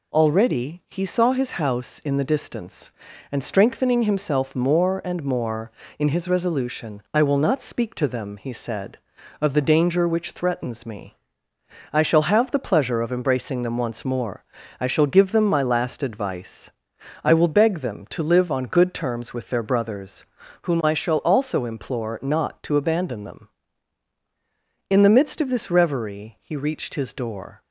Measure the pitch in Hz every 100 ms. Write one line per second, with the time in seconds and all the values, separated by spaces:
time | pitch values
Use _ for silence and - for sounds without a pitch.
0 | _ 156 156 160 240 135 131 170 _ -
1 | 190 - 233 262 262 - 147 123 127 -
2 | 147 139 135 151 - 110 90 - - _
3 | - - - 143 - - 226 - 254 240
4 | 214 196 - 139 131 127 127 160 185 190
5 | 185 180 139 127 113 110 113 _ - -
6 | 147 160 175 180 175 156 123 - 110 101
7 | _ 151 143 139 156 269 - - 233 -
8 | 143 117 101 101 135 117 - 107 98 -
9 | _ _ - - 151 143 143 156 170 175
10 | 175 165 - - 180 - 127 113 120 104
11 | - _ _ _ _ _ _ - - 151
12 | 156 156 151 214 262 277 - 170 120 117
13 | 117 123 123 127 - 127 120 120 117 113
14 | 131 131 113 - _ - - - 127 -
15 | 147 180 190 220 214 151 131 120 123 -
16 | 131 110 98 92 92 - - _ _ _
17 | - - 151 165 165 175 220 175 123 104
18 | 104 - 151 175 175 135 127 175 180 -
19 | 143 120 120 120 - 123 110 123 113 101
20 | 98 - - _ - - - 170 156 156
21 | - 156 - 214 269 151 120 113 - 123
22 | 110 113 135 156 139 - - 147 143 165
23 | 180 110 101 - 107 _ _ _ _ _
24 | _ _ _ _ _ _ _ _ _ 196
25 | 202 226 294 - 269 254 - 175 170 135
26 | 107 101 107 _ _ 147 147 156 - -
27 | 131 - 120 101 90 98 _